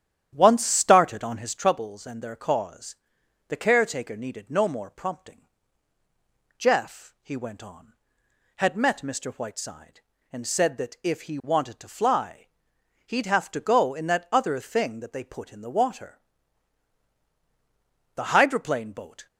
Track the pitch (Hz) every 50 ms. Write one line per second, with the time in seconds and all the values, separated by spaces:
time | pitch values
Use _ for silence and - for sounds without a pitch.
0 | _ _ _ _ _ _ - 139 175 214 233 233 - - - - - - 196 185
1 | 170 - 113 107 - 117 117 113 120 117 - - - 190 180 - 113 104 101 104
2 | - - 117 117 117 117 - _ - - 143 - 98 - - - - - - _
3 | _ _ _ _ _ _ _ _ _ _ 147 - - 208 240 240 220 - - 135
4 | 117 - 110 107 120 131 117 110 98 - 143 190 220 196 139 113 98 92 _ -
5 | - 185 175 - _ - - _ _ _ _ _ _ _ _ _ _ _ _ _
6 | _ _ _ _ _ _ _ _ _ _ _ _ - 247 247 143 110 - - -
7 | - - _ _ _ - 143 127 117 117 104 95 113 101 87 82 85 _ _ _
8 | _ _ _ _ _ _ _ _ _ _ _ - 196 180 147 202 254 277 214 -
9 | - 139 127 - - 135 - - 123 107 - - - - 85 76 78 - _ -
10 | _ _ _ _ _ _ - 123 120 - - - 175 165 131 120 127 120 - _
11 | - 175 156 - - - 156 143 - 135 160 156 135 123 110 _ - - - -
12 | 208 254 254 160 110 92 82 - _ _ _ _ _ _ _ _ _ _ _ _
13 | _ _ 226 247 240 185 196 190 175 - - 147 - - 233 254 175 127 139 160
14 | 156 165 175 175 - _ - 262 262 170 143 127 - - - 226 220 127 110 113
15 | 117 113 - 135 127 _ - - 110 - 120 104 107 117 135 202 247 254 - -
16 | - - - _ _ _ _ _ _ _ _ _ _ _ _ _ _ _ _ _
17 | _ _ _ _ _ _ _ _ _ _ _ _ _ _ _ _ _ _ _ _
18 | _ _ _ - 117 - 147 190 269 277 269 - - 151 147 120 113 107 101 117
19 | 98 80 - - - _ _